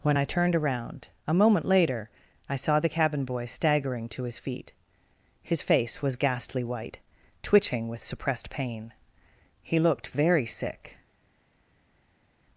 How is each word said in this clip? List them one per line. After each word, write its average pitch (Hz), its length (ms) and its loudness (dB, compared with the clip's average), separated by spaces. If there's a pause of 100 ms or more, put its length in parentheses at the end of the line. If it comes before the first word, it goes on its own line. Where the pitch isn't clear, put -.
When 147 140 2
I 139 80 2
turned 175 320 0
around, 127 540 -2 (180)
a 156 60 0
moment 196 320 4
later, 143 440 2 (420)
I 139 40 -2
saw 151 240 2
the 156 100 0
cabin 147 360 0
boy 120 220 -4
staggering 131 640 0
to - 160 -6
his 123 120 -4
feet. - 360 -8 (680)
His - 220 -2
face 127 400 0
was 135 140 0
ghastly 127 460 -2
white, 120 360 -8 (420)
twitching 117 480 2
with 117 140 -6
suppressed - 480 -2
pain. 117 420 -8 (680)
He 165 160 0
looked 160 300 2
very 151 380 2
sick. - 520 -4 (1600)